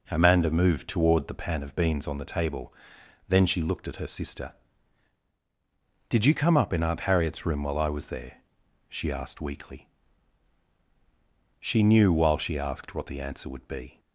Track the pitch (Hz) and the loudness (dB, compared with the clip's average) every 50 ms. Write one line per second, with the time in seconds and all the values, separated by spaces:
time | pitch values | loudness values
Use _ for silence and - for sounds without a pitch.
0 | _ - 82 82 85 87 92 90 80 80 78 85 90 92 82 69 - - - 87 | _ -4 0 4 4 6 6 4 2 2 2 4 4 4 2 0 -4 -6 -2 2
1 | 82 82 82 80 71 - - - - - 82 78 69 69 - - 85 80 78 71 | 4 4 4 2 0 -4 -10 -10 -6 -6 -4 -4 -6 -6 -2 -2 0 0 0 -2
2 | - 76 71 71 71 - - 87 85 80 71 67 64 - _ - - - - - | -4 -6 -6 -6 -8 -6 -4 -2 -2 -2 -4 -6 -10 -12 _ -20 -20 -20 -20 -20
3 | - - _ _ _ - 92 95 95 90 - 90 80 82 90 - - 80 - - | -20 -20 _ _ _ 2 4 4 4 4 2 -2 0 -2 -2 -4 -6 -10 -8 -8
4 | 82 - - - 78 - - - 69 65 - _ _ _ _ _ _ _ _ _ | -8 -8 -6 -6 -6 -6 -6 -8 -10 -12 -12 _ _ _ _ _ _ _ _ _
5 | _ _ _ _ _ _ _ _ _ _ _ _ _ _ _ _ _ _ _ _ | _ _ _ _ _ _ _ _ _ _ _ _ _ _ _ _ _ _ _ _
6 | _ _ - 110 101 135 160 - 143 170 170 147 113 - 92 80 82 82 85 82 | _ _ 0 4 4 4 2 4 2 2 4 2 2 2 0 0 0 0 -2 -2
7 | - - 95 90 82 80 76 - - 85 76 73 71 71 71 76 78 78 76 73 | 0 2 2 2 2 0 -4 -4 -4 -2 -2 -2 -2 -4 -2 0 0 0 -2 -4
8 | 73 - - 69 62 65 - _ _ _ _ _ _ _ _ _ _ _ - - | -6 -8 -10 -10 -10 -14 -18 _ _ _ _ _ _ _ _ _ _ _ -10 -6
9 | - 76 67 69 65 - - - 78 71 71 - - - 67 67 _ _ _ _ | -4 -4 -4 -4 -6 -10 -10 -8 -8 -8 -8 -10 -14 -16 -16 -18 _ _ _ _
10 | _ _ _ _ _ _ _ _ _ _ _ _ _ _ _ _ _ _ _ _ | _ _ _ _ _ _ _ _ _ _ _ _ _ _ _ _ _ _ _ _
11 | _ _ _ _ _ _ _ _ _ _ _ _ - - - 113 104 107 110 110 | _ _ _ _ _ _ _ _ _ _ _ _ -8 -2 2 4 4 6 6 6
12 | 107 95 85 80 80 78 76 73 - - 80 71 71 71 65 - - - - 78 | 6 6 6 4 4 4 2 2 -2 -4 -4 -4 -4 -4 -6 -8 -10 -10 -10 -8
13 | 71 - 69 69 69 71 71 - - - 65 64 _ _ 71 65 62 65 _ _ | -8 -8 -8 -8 -8 -8 -8 -10 -10 -10 -12 -12 _ _ -10 -10 -10 -14 _ _
14 | _ _ | _ _